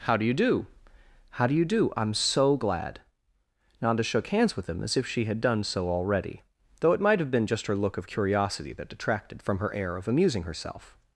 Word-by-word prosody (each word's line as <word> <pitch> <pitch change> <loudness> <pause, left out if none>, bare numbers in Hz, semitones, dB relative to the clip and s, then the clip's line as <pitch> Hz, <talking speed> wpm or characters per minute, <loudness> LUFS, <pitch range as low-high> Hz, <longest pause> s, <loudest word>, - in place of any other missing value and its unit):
"How 115 -2 +4
do 110 - -1
you 120 - +3
do? - - +2 0.7
How 120 - +1
do 140 - 0
you 165 +3 +4
do? 210 +6 +2
I'm 110 -1 -1
so 140 +5 +4
glad!" 100 -9 -3 0.8
Nanda 115 0 +2
shook 110 - -1
hands 220 +1 +2
with 95 - -8
him 85 +2 -6
as 105 - -1
if 130 -1 0
she 120 -3 -1
had 110 0 -3
done 115 -4 +2
so 95 -3 -2
already, 90 +2 -2 0.4
though 165 +2 +5
it - - -1
might 210 0 +5
have 160 -5 -2
been 120 -4 +2
just 115 0 -2
her 105 - 0
look 100 -1 -2
of 90 - -7
curiosity 100 -1 -1
that - - -12
detracted - - -4
from 100 -2 -2
her 105 - -3
air 95 -3 -4
of 95 - -11
amusing 145 - +2
herself. 80 -1 -11
110 Hz, 220 wpm, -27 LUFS, 100-130 Hz, 0.8 s, though